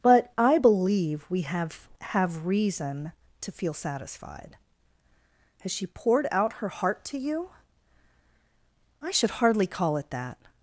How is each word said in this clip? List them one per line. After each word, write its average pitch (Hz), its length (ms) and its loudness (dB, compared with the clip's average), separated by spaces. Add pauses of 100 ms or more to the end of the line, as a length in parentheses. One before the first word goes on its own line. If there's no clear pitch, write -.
But 247 360 6
I 254 200 6
believe 190 720 4
we 185 140 -2
have 165 460 -6 (120)
have 170 460 -2
reason 170 640 -2 (280)
to - 100 -10
feel 170 220 -4
satisfied." - 840 -12 (1000)
"Has - 140 -8
she 185 140 -6
poured 247 440 0
out 208 320 0
her 202 60 -4
heart - 360 -2
to - 120 -8
you?" 311 340 -6 (1500)
"I 339 80 -8
should - 320 0
hardly 220 240 4
call 160 300 -2
it 143 140 -8
that. 123 280 -10 (240)